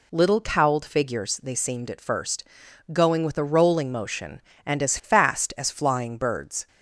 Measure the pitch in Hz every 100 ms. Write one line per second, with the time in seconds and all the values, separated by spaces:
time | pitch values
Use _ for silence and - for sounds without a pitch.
0 | _ 165 180 214 214 185 151 151 - 156
1 | 135 117 95 - 131 120 - 123 120 -
2 | - 104 71 - - - - - - 165
3 | 165 165 160 147 143 160 170 165 135 123
4 | 98 - 80 78 _ _ - 143 139 -
5 | - 214 139 - - - 135 - 143 127
6 | 120 113 123 90 71 - - _